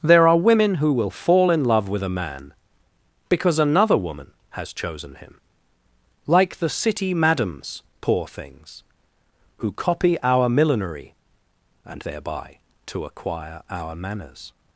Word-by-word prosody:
There 165 +1 +8
are 165 0 +7
women 215 +1 +4
who 150 -2 +1
will 110 -7 -1
fall 180 - +3
in 155 -6 +2
love 110 -4 +2
with 100 -1 -3
a 95 -1 -4
man 70 -6 -8 0.7
because 175 -3 +1
another 175 +9 +4
woman 80 -7 -8 0.2
has - - -9
chosen 75 -5 -8
him; - - -21 0.8
like 180 +3 +3
the 165 -2 -1
city 205 -4 -1
madams, 130 - -1 0.2
poor - - -1
things, - - -16 0.8
who - - -4
copy 175 -1 +1
our 125 0 +3
millinery, 120 - 0 0.7
and - - -14
thereby - - -9 0.3
to - - -7
acquire 80 -1 -9
our 80 -4 -8
manners. 95 +3 -11
125 Hz, 135 wpm, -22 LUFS, -, 0.8 s, There